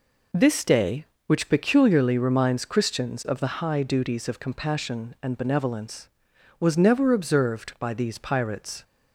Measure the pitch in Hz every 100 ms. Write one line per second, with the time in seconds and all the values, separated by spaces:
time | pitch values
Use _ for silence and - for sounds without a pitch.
0 | _ _ _ 175 277 - - 127 92 131
1 | - _ - 156 - 147 - 285 262 156
2 | 123 123 127 131 127 123 - - - -
3 | 123 120 - - 131 - 165 147 135 135
4 | 131 117 - 117 135 - 156 151 - 117
5 | 117 - 131 123 127 143 135 113 107 -
6 | - _ _ _ _ _ 170 160 190 247
7 | 269 240 160 147 123 113 - - 120 113
8 | 120 - - 135 113 104 - - _ _
9 | _